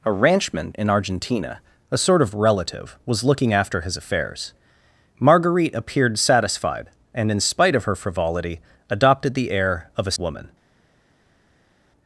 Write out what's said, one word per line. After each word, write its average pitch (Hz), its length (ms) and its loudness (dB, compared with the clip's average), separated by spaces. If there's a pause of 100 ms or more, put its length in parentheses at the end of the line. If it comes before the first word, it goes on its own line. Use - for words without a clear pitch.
A 113 80 0
ranchman 101 680 0
in 104 100 0
Argentina, 95 720 -2 (300)
a 139 60 -2
sort 180 260 4
of 101 100 -2
relative, 104 720 0
was 110 180 -2
looking 131 300 2
after 98 280 0
his 87 160 -6
affairs. 73 560 -6 (680)
Marguerite 170 560 4
appeared 120 420 0
satisfied, 98 720 0 (240)
and 110 160 -2
in 104 100 0
spite 170 360 0
of 113 80 0
her 101 120 -2
frivolity, 85 640 -4 (280)
adopted 131 460 2
the 127 160 -4
air 95 460 -2
of 98 100 -4
a 95 100 -4
woman. 85 320 -8 (1600)